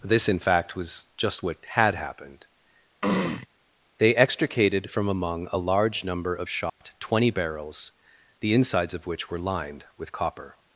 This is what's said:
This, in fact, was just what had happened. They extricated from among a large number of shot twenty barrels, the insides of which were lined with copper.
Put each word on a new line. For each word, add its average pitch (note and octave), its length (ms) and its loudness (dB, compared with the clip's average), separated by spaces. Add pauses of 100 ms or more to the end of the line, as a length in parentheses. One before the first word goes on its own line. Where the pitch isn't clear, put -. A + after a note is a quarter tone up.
This, A2 240 4
in F#2+ 120 2
fact, F2 360 2
was F2 300 -6 (100)
just - 280 -2
what E2+ 220 -4
had G#2+ 300 2
happened. C#2+ 520 -12 (1500)
They A2+ 180 6
extricated A2+ 760 2
from G2+ 200 0
among F2 420 -2
a - 60 0
large G2 480 0
number F2+ 280 -4
of F2 160 -6
shot - 520 -8
twenty A2+ 320 2
barrels, D#2 600 -6 (480)
the G#2+ 140 2
insides F#2+ 400 2
of E2+ 140 -10
which E2 220 -6
were F2 100 -6
lined D#2 460 -4 (120)
with - 140 -12
copper. D2+ 460 -6 (180)